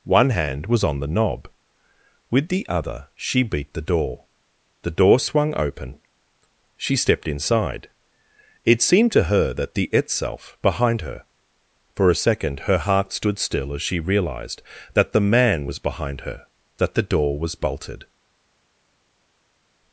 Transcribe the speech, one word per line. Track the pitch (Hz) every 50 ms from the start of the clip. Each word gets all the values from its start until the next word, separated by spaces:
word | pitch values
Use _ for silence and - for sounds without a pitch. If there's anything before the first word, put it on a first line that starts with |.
| _
One | 87 92 101 123 135
hand | 113 90 78 71 67 71 80
was | 104 120 110 98
on | 82 71 69
the | 71
knob. | 71 80 104 110 95 62 58 - - _ _ _ _ _ _ _ _ _ _ _ _ _ _ _ _
With | - 135 156 175
the | 180 190 - -
other | 87 85 73 - 57 60 67 _ _
she | - - - - 127 127
beat | 104 90 73 71 _ -
the | 80
door. | 76 - 90 82 76 65 62 - _ _ _ _ _ _ _ _ _ _ _ _ -
The | -
door | 80 - 92 98 113 127
swung | - - - 147 147 156 -
open. | - 76 73 - - - 64 - - _ _ _ _ _ _ _ _ _ _ _ _ _ _ _
She | _ - - 139
stepped | 127 - - 85 - -
inside. | 78 73 73 - - 117 113 101 71 57 53 - - _ _ _ _ _ _ _ _ _ _ _ _ _ _ _
It | 113 120 113
seemed | - - 175 202 240 226 -
to | 131 87
her | 80 104 98 80 67 64
that | 71 69 - _
the | 98 95
itself | - - 120 143 - - - 71 57 55 - - - - _
behind | - 98 92 - 123 117 117 107
her. | 87 69 57 53 - _ _ _ _ _ _ _ _ _ _ _ _ _ _
For | - 98 90
a | 85 -
second | - 117 110 - - 73 69 69
her | - - 95
heart | 85 76 98 98 98 98 -
stood | - - - 104 101 -
still | - - - 73 67 69 71
as | 71
she | - - 95 85
realized | 78 87 98 101 92 76 64 58 57 58 - - - - - - - - -
that | 107 101 -
the | - 110
man | 101 101 110 123 127 117 92 76 69
was | 69 71 -
behind | - 71 69 - 80 69 69 62
her; | - - 60 - - _ _ _ _ _ _
that | - 92 - _
the | - 101
door | - 95 80 73 71 71
was | 73 80 78 -
bolted. | _ - 71 71 69 - - 57 - - _ _ _ _ _ _ _ _ _ _ _ _ _ _ _ _ _ _ _ _ _ _ _ _ _ _ _ _ _ _ _ _ _ _ _ _ _